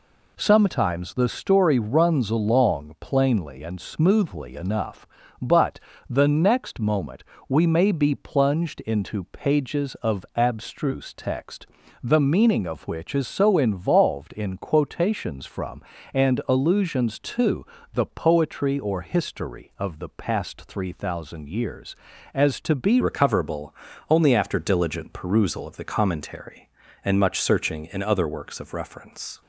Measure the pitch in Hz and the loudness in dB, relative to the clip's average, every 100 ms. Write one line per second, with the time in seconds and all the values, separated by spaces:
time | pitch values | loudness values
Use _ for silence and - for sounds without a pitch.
0 | _ _ _ - - 214 208 - 95 87 | _ _ _ -6 4 6 4 2 0 -2
1 | 87 - 123 - - 196 180 131 107 139 | -6 -2 -2 -2 2 4 4 2 2 2
2 | 170 160 101 113 107 123 113 76 76 - | 2 2 0 0 2 4 2 0 -8 -18
3 | - 135 135 110 76 65 80 92 - - | -2 0 2 0 -2 -10 -10 -10 -10 0
4 | 165 220 175 82 64 65 90 107 113 - | 2 4 0 -6 -10 -6 -2 -2 -4 -10
5 | - _ - _ 123 170 90 - - - | -20 _ -20 _ 2 2 2 -4 -20 -20
6 | - 120 147 151 180 247 - - 104 104 | -2 2 2 4 2 2 -2 -4 0 0
7 | 73 64 - - _ 135 170 160 202 165 | -4 -12 -18 -20 _ 2 4 4 2 4
8 | 147 135 - 143 139 151 170 - - 110 | 2 0 -2 2 2 2 -4 -6 -2 -2
9 | 95 101 90 - 139 147 131 147 139 - | 0 -6 -6 -4 0 0 0 -4 -4 -4
10 | 113 101 - - 123 113 - - 143 76 | -2 -2 -4 0 0 0 -10 -4 -4 -4
11 | - - - 73 - - - _ - - | -10 -10 -6 -6 -10 -20 -20 _ -20 -10
12 | 120 151 139 175 233 147 87 80 - 82 | 2 4 4 4 4 4 0 -4 -6 -6
13 | - 139 131 - 208 180 123 95 101 175 | -4 -4 -4 2 2 4 2 0 2 4
14 | 139 71 - - 104 92 - 156 143 - | 4 -2 -10 -6 -4 -4 0 0 0 -2
15 | 185 214 - 67 - - 80 - - - | -2 0 -6 -8 -10 -8 -8 -8 -18 -20
16 | - 135 135 123 - 131 147 202 185 131 | -4 0 2 2 0 2 2 2 0 0
17 | 120 - - - 240 82 - - - - | 0 -2 -8 0 0 0 -8 -20 -6 -4
18 | - - 160 170 156 - 139 139 104 92 | -4 0 2 4 2 -2 -2 -2 -2 -4
19 | 87 175 - - 71 58 - - 98 80 | -2 -2 -2 -8 -8 -8 -18 -6 -6 -6
20 | 85 - - 107 92 - - 101 92 - | -12 -8 -4 -2 -4 -12 -10 -6 -6 -4
21 | 98 87 80 82 73 117 107 104 - - | -4 -4 -8 -12 -6 -4 -4 -6 -16 -20
22 | - - - 139 143 - - 143 190 247 | -20 -20 -8 0 0 0 -2 0 2 2
23 | 87 - - 101 76 73 73 - - - | 2 2 2 2 0 -6 -8 -16 -20 -20
24 | - 165 156 117 92 92 80 90 85 82 | 0 4 6 4 2 -2 0 2 2 -2
25 | 76 - 90 107 98 - 76 - 82 - | -10 -10 0 2 2 -2 -10 -10 -6 0
26 | 101 80 - 76 - - _ _ - - | 0 -2 -6 -14 -14 -18 _ _ -20 -8
27 | 98 98 95 - - 101 - 80 80 98 | 0 2 2 0 0 0 0 -8 -10 -6
28 | 98 95 78 76 73 - 73 85 - - | -2 0 0 -4 -10 -14 -10 -8 -8 -12
29 | - - - - | -18 -16 -14 -14